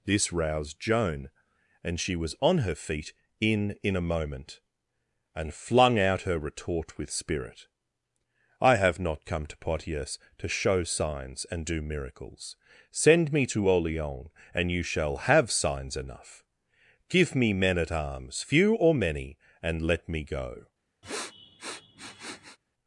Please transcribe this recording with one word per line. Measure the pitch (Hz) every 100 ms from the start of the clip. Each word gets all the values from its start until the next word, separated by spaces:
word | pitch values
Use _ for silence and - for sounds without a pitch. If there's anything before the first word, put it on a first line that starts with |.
This | - 101 -
roused | 85 78 78 73 -
Joan, | 110 113 101 71 67 _ _ _ _ _
and | 85 87
she | -
was | 87 80 -
on | 151 180
her | 98
feet | 76 - 78 - _ _ _
in | 110 107 101 -
in | 104
a | 95 85
moment, | 85 76 67 71 - _ _ _ _ _ _ _
and | - 80
flung | - - 117 127 113
out | 95 92
her | - 85
retort | 73 - - 85 - -
with | 76
spirit: | - - 76 57 - - _ _ _ _ _ _ _ _ _
"I | 127 117
have | 92 85
not | 87 78
come | - 82 76
to | -
Poitiers | - 80 - 76 65 - _ -
to | 87
show | - 110 95
signs | 85 - 80 73 65 65
and | - 85
do | 78 80
miracles. | 76 76 65 - 52 53 - - _ - _
Send | - 151 170 156
me | 147 123
to | 113 95
Orleans | 90 82 80 76 65 76 _ -
and | - 87
you | 87
shall | 82 - 76 69
have | - 156 117
signs | - 80 69 67
enough. | 69 67 60 - - _ _ _ _ _ _ _
Give | 180 170
me | 135 117
men | 98 92 90
at | 80
arms, | 82 73 65 65 -
few | - 147 202
or | 226 165
many, | 151 90 73 67 71 _ _
and | 82 82
let | 80 85 -
me | 80
go!" | 73 71 64 58 - _ _ _ - - - - - _ - - _ - - - - - - - _ _